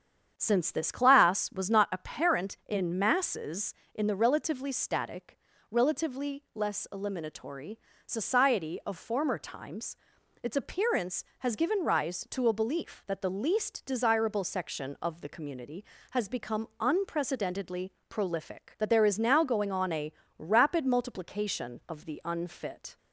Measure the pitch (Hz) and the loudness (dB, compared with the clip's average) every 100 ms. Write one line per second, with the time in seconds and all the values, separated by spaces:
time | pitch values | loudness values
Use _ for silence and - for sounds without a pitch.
0 | _ _ _ _ - 196 - - 165 - | _ _ _ _ 2 2 2 0 -2 4
1 | 254 262 175 190 - - 185 220 202 185 | 6 8 8 4 -2 -2 2 4 4 -2
2 | - - 339 208 196 - - 196 175 180 | -8 -2 2 2 -2 -10 -6 -2 0 0
3 | 202 339 359 - 135 180 - - _ - | 2 2 2 0 -4 -2 -2 -4 _ -4
4 | 208 190 233 294 - 262 277 254 - 151 | -2 2 2 2 0 -4 -2 -2 0 -2
5 | 117 143 - _ _ _ _ 233 277 302 | -4 -8 -14 _ _ _ _ 2 2 2
6 | 320 254 285 277 _ - 208 202 - 196 | -4 -4 -6 -6 _ -4 -2 -2 -6 -6
7 | 202 185 156 - 147 139 151 226 _ _ | -6 -4 -8 -10 -12 -12 -12 -14 _ _
8 | - 233 - 247 277 220 160 170 - 185 | -6 0 4 4 4 2 -2 -6 -6 -8
9 | - 240 311 190 - 90 - 185 - - | -4 0 0 -2 -6 -12 -10 -8 -8 -10
10 | _ _ _ _ 240 285 - - 453 277 | _ _ _ _ -2 -2 -2 -2 0 0
11 | 180 - - _ 254 214 330 415 277 165 | 0 -4 -4 _ -4 0 0 0 2 0
12 | 156 180 - - 240 214 226 320 - - | 0 -6 -6 0 2 2 0 0 -4 -12
13 | - 196 185 190 262 415 - - - 254 | -8 -4 -2 -2 0 0 0 -4 -6 0
14 | 233 226 220 208 185 190 - - 135 143 | 2 2 2 0 -2 -2 -4 -6 -6 -4
15 | 170 165 175 - 147 131 120 165 - - | -6 -6 -12 -8 -8 -8 -10 -12 -14 -20
16 | - 254 202 247 - 220 220 _ 233 349 | -4 -2 -2 -4 -2 -4 -4 _ 2 2
17 | 392 311 269 262 185 180 180 180 185 _ | 0 -2 0 0 -2 -2 -4 -6 -6 _
18 | _ - 190 165 - - - - 214 226 | _ -4 0 -2 -4 -8 -8 -4 4 6
19 | 214 196 226 285 285 220 202 190 185 160 | 6 4 4 4 4 0 0 0 0 -2
20 | 151 _ _ _ 165 220 285 339 262 247 | -4 _ _ _ 2 4 4 2 2 0
21 | 240 - 170 202 208 - 123 120 - 156 | -2 -10 -8 -4 -4 -4 -8 -10 -10 -10
22 | 147 147 175 170 170 - 143 - - - | -8 -6 -4 -2 -4 -6 -8 -8 -16 -20
23 | _ | _